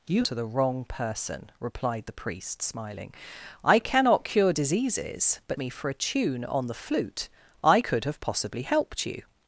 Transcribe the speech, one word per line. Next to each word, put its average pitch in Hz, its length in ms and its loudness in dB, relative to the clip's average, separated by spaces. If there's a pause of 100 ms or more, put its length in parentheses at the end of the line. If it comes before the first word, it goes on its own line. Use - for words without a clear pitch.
"You 185 180 2
to - 120 -2
the 117 100 -2
wrong 127 400 0
person," 107 720 -6
replied 117 460 -4
the - 80 -12
priest, - 480 -8
smiling; 104 520 -8 (500)
"I 196 160 8
cannot 262 440 4
cure 196 300 4
diseases; 151 920 0
but 131 120 -4
me 127 100 -4
for 139 220 -4
a 135 40 -6
tune 139 520 0
on 131 220 0
the 117 60 -4
flute, - 540 -4 (340)
I 175 200 6
could 120 260 0
have 143 160 -4
possibly 110 400 -4
helped - 440 0
you." - 180 -8 (240)